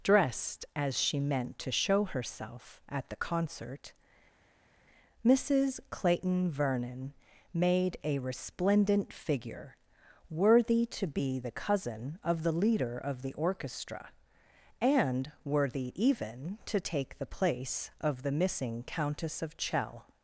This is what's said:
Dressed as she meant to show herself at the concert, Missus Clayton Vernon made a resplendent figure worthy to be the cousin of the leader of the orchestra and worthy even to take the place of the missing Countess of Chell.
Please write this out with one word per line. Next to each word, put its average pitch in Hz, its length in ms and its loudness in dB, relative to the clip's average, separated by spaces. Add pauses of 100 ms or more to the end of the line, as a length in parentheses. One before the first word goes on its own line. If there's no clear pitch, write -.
Dressed - 600 2 (100)
as 139 240 -2
she - 200 0
meant 139 400 -2
to - 120 -4
show 202 340 2
herself - 840 -8
at 139 200 -6
the - 60 -8
concert, - 800 -6 (1300)
Missus 269 560 4 (100)
Clayton 180 600 0
Vernon 131 640 -2 (400)
made 180 500 2
a 147 140 0
resplendent 196 960 2
figure 127 640 -4 (520)
worthy 233 560 6
to - 220 -4
be 135 320 -2
the 120 120 -6
cousin 139 720 -2
of 165 200 0
the 165 80 2
leader 160 460 2
of 127 240 -4
the 135 120 -4
orchestra - 760 -4 (720)
and 151 500 2 (140)
worthy 139 500 0
even 170 680 0
to 196 140 0
take - 380 -4
the 139 80 -6
place - 640 -2 (120)
of 135 200 -2
the 139 100 -2
missing 135 520 -2
Countess 151 580 -4
of 156 140 -6
Chell. - 540 -4 (140)